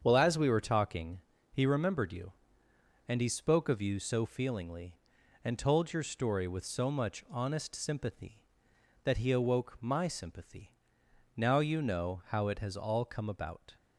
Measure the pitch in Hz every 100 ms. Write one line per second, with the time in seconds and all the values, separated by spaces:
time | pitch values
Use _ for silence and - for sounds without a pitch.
0 | - 123 165 156 147 110 - 110 104 87
1 | 82 92 _ _ _ - 135 143 180 160
2 | 95 90 90 - _ _ _ _ _ _
3 | - 120 120 - - 165 156 107 101 98
4 | - 117 113 - 131 113 85 85 90 -
5 | _ _ _ _ 117 117 139 156 165 165
6 | 143 - 120 98 90 92 - - 127 143
7 | 107 - - 143 131 156 - - - 147
8 | 120 - - - _ _ _ _ _ _
9 | - 113 123 127 123 123 120 - 117 143
10 | 180 - 87 - - 95 98 _ _ _
11 | _ - _ - 117 139 151 160 135 90
12 | 87 92 - 107 101 101 104 95 107 113
13 | 120 - 107 98 80 85 - - _